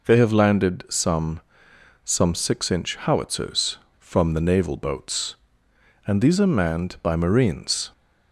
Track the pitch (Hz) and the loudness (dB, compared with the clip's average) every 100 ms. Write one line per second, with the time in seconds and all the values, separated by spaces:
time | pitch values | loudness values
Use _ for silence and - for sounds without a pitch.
0 | - 117 113 107 104 101 95 92 - - | 4 4 6 4 4 4 2 -2 -8 -4
1 | 95 82 80 82 _ _ _ - - _ | -2 0 -2 -6 _ _ _ -20 -20 _
2 | - - 87 82 - 120 - 90 - - | -8 0 0 0 -4 -4 -2 -4 -4 -6
3 | - 120 - - - - - - _ _ | -2 -2 -2 -8 -6 -4 -6 -8 _ _
4 | - 101 82 80 85 95 80 65 78 67 | -4 0 0 0 2 2 0 -6 -6 -8
5 | - - - - _ _ _ _ _ _ | -8 -8 -8 -12 _ _ _ _ _ _
6 | - 101 127 180 196 123 82 82 90 - | -2 2 2 2 2 2 0 -2 -6 -6
7 | - 82 85 113 120 71 - - - _ | -2 0 2 2 2 -2 -6 -8 -8 _
8 | _ _ _ | _ _ _